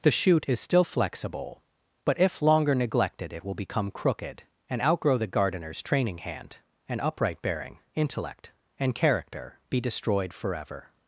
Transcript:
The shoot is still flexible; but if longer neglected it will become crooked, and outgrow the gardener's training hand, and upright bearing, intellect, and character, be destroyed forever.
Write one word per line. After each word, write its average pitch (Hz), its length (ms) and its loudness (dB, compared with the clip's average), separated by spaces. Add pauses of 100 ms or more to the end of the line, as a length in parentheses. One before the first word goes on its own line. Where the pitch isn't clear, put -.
The 151 80 6
shoot 170 360 4
is 127 140 0
still 175 240 4
flexible; - 760 -4 (440)
but 139 160 0
if 185 200 2
longer 151 340 4
neglected 110 580 0
it 85 120 -10
will 95 100 -4
become 101 360 -2
crooked, - 540 -4 (240)
and 120 120 -4
outgrow 143 360 2
the 110 100 0
gardener's 90 560 -2
training 117 360 0
hand, - 400 -12 (300)
and 117 120 -4
upright 110 420 -2
bearing, 80 360 -6 (160)
intellect, 131 560 -4 (280)
and 131 160 0
character, 80 640 -2 (120)
be 127 100 0
destroyed 101 520 -2
forever. 76 600 -8 (140)